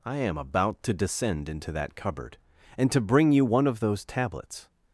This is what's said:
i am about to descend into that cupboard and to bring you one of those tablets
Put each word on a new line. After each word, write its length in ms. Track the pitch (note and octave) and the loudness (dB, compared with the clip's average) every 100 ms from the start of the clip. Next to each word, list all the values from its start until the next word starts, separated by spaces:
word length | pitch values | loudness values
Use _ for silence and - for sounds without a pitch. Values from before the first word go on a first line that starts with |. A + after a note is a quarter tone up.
i 120 | A#2+ C#3 | -6 -4
am 180 | A#2 | -2
about 460 | D2+ C2+ F#2 G2+ A2 | -4 -2 0 0 -2
to 120 | - | -4
descend 520 | F#2+ F#2+ - A#2 D#2 D2 | 0 -2 0 -2 -2 -4
into 240 | D#2 - | -6 -6
that 220 | D#2 C#2+ | -6 -6
cupboard 420 | - G2+ - - - _ _ - | -4 -6 -6 -12 -16 _ _ -16
and 160 | - C3 | 0 2
to 80 | C#3 | 2
bring 320 | G2 C3+ D#3 | 4 4 6
you 140 | C#3 | 6
one 240 | B2+ A#2+ C#3+ | 4 4 2
of 140 | A2 | 0
those 240 | A2 G2+ - | -2 -2 -4
tablets 640 | - B2 D2+ - - - _ _ | -4 -4 -6 -14 -18 -18 _ _